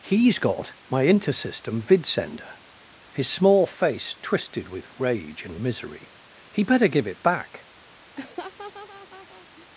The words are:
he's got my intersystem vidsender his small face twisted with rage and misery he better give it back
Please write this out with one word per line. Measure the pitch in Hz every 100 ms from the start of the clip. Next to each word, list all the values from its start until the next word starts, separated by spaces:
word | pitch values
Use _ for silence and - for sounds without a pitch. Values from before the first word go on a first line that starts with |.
he's | - 202 240 -
got | 120 90 - - -
my | 131
intersystem | 139 202 - - - - - 113
vidsender | 110 185 - - 78 76 - - - - - - -
his | - 127
small | - 190 196 170
face | - 170 104 - -
twisted | - 202 - - 95
with | 95 - -
rage | 127 113 76 76
and | 98 85
misery | 123 113 - 76 - - - - -
he | -
better | 196 254 202
give | - 101
it | -
back | 175 170 - - - - - - - - - - 381 - 403 403 403 392 381 381 381 370 359 - -